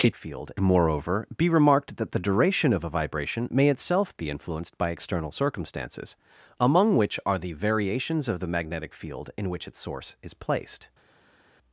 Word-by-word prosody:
It -, -, +5 dB
field, -, -, -11 dB
moreover, 90 Hz, +1 st, +3 dB
be 165 Hz, -, +4 dB
remarked 150 Hz, -4 st, +5 dB
that 110 Hz, -, -4 dB
the -, -, -1 dB
duration 120 Hz, -, +3 dB
of 95 Hz, -, -1 dB
a 85 Hz, -, -4 dB
vibration 80 Hz, +8 st, -2 dB
may 135 Hz, +4 st, +5 dB
itself 180 Hz, +8 st, 0 dB
be 80 Hz, -, -5 dB
influenced 80 Hz, +3 st, -7 dB
by 85 Hz, -, 0 dB
external 85 Hz, -1 st, -4 dB
circumstances, 115 Hz, -, -5 dB, 0.4 s
among 175 Hz, -, +5 dB
which 105 Hz, -3 st, +2 dB
are 100 Hz, -1 st, +1 dB
the 90 Hz, 0 st, -7 dB
variations 110 Hz, -, 0 dB
of 105 Hz, -6 st, -2 dB
the 90 Hz, -, -4 dB
magnetic 85 Hz, -1 st, -4 dB
field -, -, -11 dB
in 100 Hz, -2 st, -3 dB
which 90 Hz, -1 st, -7 dB
its -, -, -12 dB
source -, -, -7 dB
is -, -, -12 dB
placed. -, -, -5 dB
100 Hz, 170 wpm, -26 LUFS, 85-135 Hz, 0.4 s, It